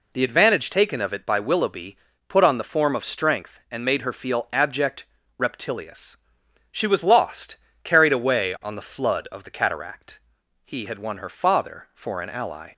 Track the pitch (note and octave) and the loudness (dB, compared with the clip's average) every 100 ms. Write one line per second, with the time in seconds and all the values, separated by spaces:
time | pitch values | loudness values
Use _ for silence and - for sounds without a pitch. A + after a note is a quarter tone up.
0 | _ B2+ B2+ B2+ G#3+ F#3 - F#3+ G#3 B2+ | _ -2 0 4 4 4 0 0 0 0
1 | G2 G2 - G#2 G#2+ F3 A#2 F#2 F2+ _ | -4 -4 0 -2 2 0 0 -4 -14 _
2 | _ _ _ F#3+ E3+ B2 - D#3 D3 B2+ | _ _ _ 4 4 4 -4 0 0 0
3 | - - D#3 A#2+ E2+ - _ A#2 B2 C#3 | -4 -2 0 0 -6 -20 _ -6 -2 -2
4 | B2 - B2+ A#2+ - B2+ D3 B2+ C#3 - | -2 -6 -2 -2 -2 0 0 0 -2 -4
5 | - _ _ - B2 - - A#2 D#2+ - | -20 _ _ -4 -4 -4 -8 -8 -8 -16
6 | - - _ _ _ _ _ - G#3+ G3 | -18 -18 _ _ _ _ _ -6 2 2
7 | E3+ A3+ - - - - _ _ - E3 | 6 6 6 -6 -14 -16 _ _ 4 6
8 | D#3 C3 B2 B2 F#2+ F#2 G#2 G#2 - - | 6 4 2 2 0 -4 -8 -10 -12 -2
9 | B2+ F2+ - G2+ - - G#2+ D#2+ D#2+ - | 0 0 -4 -14 -14 -2 0 0 -10 -16
10 | - - _ _ _ _ _ C3+ G#2 G#2 | -20 -20 _ _ _ _ _ -10 -8 -8
11 | G#2+ G2 F#2 - F3+ F#3 G2+ E2 - _ | -8 -8 -10 0 2 2 0 -14 -20 _
12 | - F#2 F2+ B2 G#2+ D#2 D#2+ | -8 -6 -6 -8 -8 -10 -14